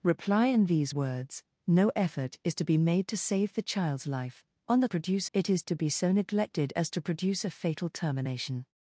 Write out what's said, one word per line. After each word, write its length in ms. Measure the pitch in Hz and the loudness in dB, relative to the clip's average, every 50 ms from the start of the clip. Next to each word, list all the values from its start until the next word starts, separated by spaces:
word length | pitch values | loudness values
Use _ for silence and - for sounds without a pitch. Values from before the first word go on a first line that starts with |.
| - | 2
"Reply 440 | 175 160 - - 202 202 214 233 | 2 0 0 0 2 4 4 4
in 180 | 262 262 226 202 | 4 4 4 4
these 300 | 175 175 156 147 139 | 4 4 2 2 0
words: 500 | 143 143 139 131 127 127 127 135 - - _ _ _ _ _ | 0 -2 -2 -2 -2 -4 -6 -8 -12 -18 _ _ _ _ _
'No 220 | - 170 180 196 214 - | 4 4 6 6 4 2
effort 420 | 196 196 165 - - 131 127 - _ _ | 2 0 0 0 -4 -4 -4 -6 _ _
is 100 | 170 - | -4 -2
to 100 | - 165 | -2 0
be 120 | - 160 | 2 2
made 320 | 156 165 165 170 185 185 - | 4 4 4 2 2 0 -2
to 80 | - | -4
save 380 | 180 - - 202 196 208 202 _ | -6 -2 -2 0 0 -2 -2 _
the 120 | 233 202 | -6 -6
child's 400 | - - 202 180 156 139 131 - | -4 -4 -2 -2 -2 -2 -4 -4
life. 380 | 143 139 131 127 127 - - _ _ _ _ _ - | -4 -4 -4 -6 -8 -10 -14 _ _ _ _ _ 0
On 100 | 240 254 | 2 2
the 100 | 254 | 2
produce, 440 | 233 - 170 156 180 190 196 - - | 2 0 -2 -2 0 -2 -2 -2 -2
it 180 | - 196 180 - | -2 0 2 2
is 140 | 190 175 - | 0 0 0
to 140 | - 175 | -4 -2
be 100 | 147 160 | -2 0
so 240 | 151 - - 185 180 | -2 0 0 2 2
neglected 640 | 185 208 196 - 208 208 214 - - 160 147 135 - | 2 2 0 0 -2 -2 -2 -2 -2 -2 -2 -2 -2
as 140 | - 170 - | -4 -4 -2
to 120 | - 175 | -4 -6
produce 440 | 147 - 165 - 185 190 196 - - | -4 -4 -4 -2 -2 -2 -2 -2 -4
a 40 | 185 | -6
fatal 380 | - - - 170 151 - 175 | -8 -4 -4 -4 -2 -2 -4
termination.'" 760 | 165 - - 175 151 139 135 131 131 127 123 - - 131 123 127 _ _ _ _ | -6 -6 -4 -4 -2 -2 -2 -4 -4 -4 -6 -6 -6 -6 -8 -8 _ _ _ _